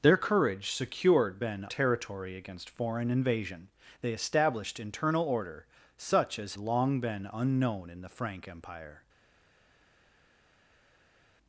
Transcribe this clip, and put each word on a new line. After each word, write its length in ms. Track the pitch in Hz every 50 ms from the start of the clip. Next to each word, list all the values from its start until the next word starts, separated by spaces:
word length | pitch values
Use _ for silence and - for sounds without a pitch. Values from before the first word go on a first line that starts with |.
Their 160 | - 147 185
courage 540 | 185 - - 214 202 151 110 95 98 98 -
secured 720 | - - 131 - - - - 180 175 143 113 98 92 98
been 260 | 123 113 104 98 101
territory 720 | 98 - - 139 127 120 117 - - 101 98 95 92 92
against 320 | 92 90 - 92 90 - -
foreign 400 | _ - 120 113 113 117 120 120
invasion. 580 | 123 131 131 127 117 113 101 90 90 82 90 - _ _ - - - _
They 120 | - 120
established 680 | 113 - - - - 156 151 156 127 110 98 - - -
internal 440 | 110 104 101 - 156 156 160 165 170
order, 420 | 151 123 113 98 87 78 76 - _ _ - - _ _
such 420 | - - - 196 185 135 - - -
as 140 | 104 98 -
long 440 | 101 104 113 117 123 127 135 139 131
been 260 | 120 117 107 101 98 101 104
unknown 560 | 110 123 135 135 131 131 120 107 98 87 85
in 120 | 87 90
the 80 | 92 90
Frank 380 | - - 120 107 95 90 -
empire. 560 | 92 87 85 82 90 87 82 80 76 76 - _ _ _ _ _ _ _ _ _ _ _ _ _ _ _ _ _ _ _ _ _ _ _ _ _ _ _ _ _ _ _ _ _ _ _ _ _ _ _ _ _ _ _ _ _ _ _ _ _